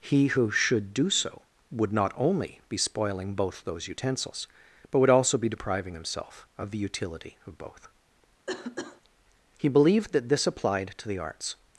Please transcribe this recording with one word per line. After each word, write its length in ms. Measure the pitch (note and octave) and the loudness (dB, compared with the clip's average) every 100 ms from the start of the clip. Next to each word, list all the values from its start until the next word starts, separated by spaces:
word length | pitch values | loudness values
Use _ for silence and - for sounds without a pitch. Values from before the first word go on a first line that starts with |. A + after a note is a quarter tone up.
He 260 | - C#3+ C#3 | 2 4 4
who 220 | B2+ A2+ | 4 2
should 460 | - - A#2 G2 | 2 2 0 0
do 160 | G2+ F3+ | -2 0
so 320 | - - - _ _ _ | 0 -4 -10 _ _ _
would 240 | A2+ G#2 | -2 0
not 180 | G#2+ G2 | 2 0
only 440 | - C#3 G3 G#2 - _ | 0 0 0 -2 -10 _
be 100 | G2 | -4
spoiling 580 | - A2 G#2 F#2+ F#2+ | -4 0 -2 -2 -4
both 280 | G2 F#2+ - | -2 -2 -4
those 240 | - E2+ - | -8 -8 -8
utensils, 600 | - C3 C3 - - - - - - - | -6 -4 -4 -6 -10 -14 -18 -20 -20 0
but 80 | C#3 | 4
would 140 | C3 | 8
also 260 | B2+ B2+ A2+ | 8 6 2
be 100 | A2 | 0
depriving 460 | G#2+ - F#2+ F#2+ | -2 -4 -4 -4
himself 540 | E2 D#2+ - - - - - | -10 -8 -8 -10 -16 -20 -12
of 140 | G#2 | -8
the 80 | G#2 | -4
utility 580 | G2+ - F#2 E2 - _ | -4 -4 -8 -8 -14 _
of 140 | - D#2 | -20 -16
both. 280 | - - - _ _ _ _ _ - F#4 B3 - E4+ - _ _ _ _ _ | -16 -18 -20 _ _ _ _ _ -10 -10 -8 -10 -12 -16 _ _ _ _ _
He 140 | _ D3 | _ 4
believed 420 | C3 D3 G#3+ G#3+ | 6 6 4 2
that 160 | C#3+ A#2+ | -2 0
this 180 | C#3 - | 0 0
applied 480 | - A2 G2 F#2+ - | 0 0 0 -4 -10
to 100 | A2 | -6
the 120 | F#2+ | -6
arts. 360 | D#2 - - - _ | -6 -8 -12 -12 _